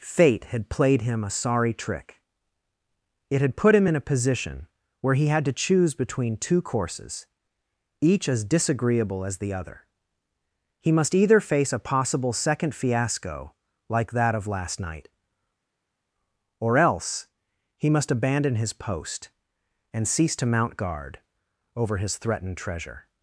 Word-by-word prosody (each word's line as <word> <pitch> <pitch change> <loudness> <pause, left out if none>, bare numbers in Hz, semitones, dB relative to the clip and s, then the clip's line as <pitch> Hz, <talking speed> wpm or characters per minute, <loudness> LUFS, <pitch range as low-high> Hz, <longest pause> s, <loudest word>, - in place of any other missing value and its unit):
Fate - - +4
had 115 -4 -6
played 135 0 +3
him 115 -2 -2
a 100 - -6
sorry 120 +1 0
trick. - - -9 1.1
It 140 - +1
had 140 -3 +1
put 215 +1 +7
him 205 -2 +6
in 170 -4 +3
a 140 - -5
position 120 - -1 0.3
where 135 +1 +2
he 150 +3 +3
had 155 0 +2
to 140 - 0
choose 175 +3 +3
between 125 -3 -4
two 175 - +1
courses, - - -6 0.7
each 170 +3 +3
as 120 -6 0
disagreeable 120 - +1
as 95 -1 -6
the 100 0 -5
other. 90 -3 -10 0.9
He 165 - +1
must 160 +2 +3
either 210 +2 +7
face 145 -6 0
a 125 - -2
possible 130 -1 0
second 150 - -1
fiasco 120 -3 -3 0.3
like 115 0 -1
that 115 -1 +2
of 105 -2 -6
last 95 -2 -5
night, 80 -6 -10 1.5
or 115 +1 +2
else - - +2 0.5
he 150 - 0
must 150 -1 +2
abandon 135 0 +1
his 110 -2 -2
post - - -8 0.6
and 110 -2 -2
cease 160 +5 +3
to - - -3
mount 115 -1 0
guard 75 -6 -8 0.6
over 110 -3 -2
his 95 -3 -3
threatened 95 -5 -5
treasure. 85 -2 -10
120 Hz, 145 wpm, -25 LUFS, 105-145 Hz, 1.5 s, put